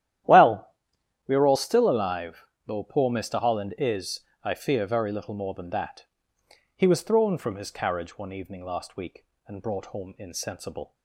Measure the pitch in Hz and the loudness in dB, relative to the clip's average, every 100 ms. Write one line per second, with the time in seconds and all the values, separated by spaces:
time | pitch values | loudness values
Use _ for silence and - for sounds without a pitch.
0 | _ _ - 175 143 104 - _ _ _ | _ _ 8 10 10 4 -8 _ _ _
1 | _ _ - 135 143 135 - 233 226 123 | _ _ 0 4 4 2 2 2 4 2
2 | 95 90 85 - _ _ - 107 98 151 | 0 -4 -8 -14 _ _ -8 -8 -2 0
3 | 127 120 - 110 117 110 101 - 135 101 | 2 0 -2 0 0 0 -4 -4 -2 -2
4 | 87 - _ _ 104 104 - 131 98 117 | -6 -12 _ _ -8 -6 -2 -2 0 -2
5 | 107 104 - 101 98 95 87 101 82 - | -2 -4 -8 -8 -8 -8 -6 -6 -6 -12
6 | _ _ _ _ _ - _ _ 190 165 | _ _ _ _ _ -20 _ _ 2 2
7 | - 226 220 165 120 98 101 - 104 87 | 2 2 2 -2 -4 -8 -12 -4 -2 -2
8 | 87 - 98 95 90 92 90 87 - - | -6 -12 -10 -10 -10 -12 -8 -8 -8 -10
9 | 87 - _ _ - 101 113 98 - 107 | -10 -12 _ _ -16 -10 -6 -6 -8 -12
10 | 92 - 95 82 - 90 - 78 71 _ | -12 -14 -12 -10 -10 -10 -12 -12 -14 _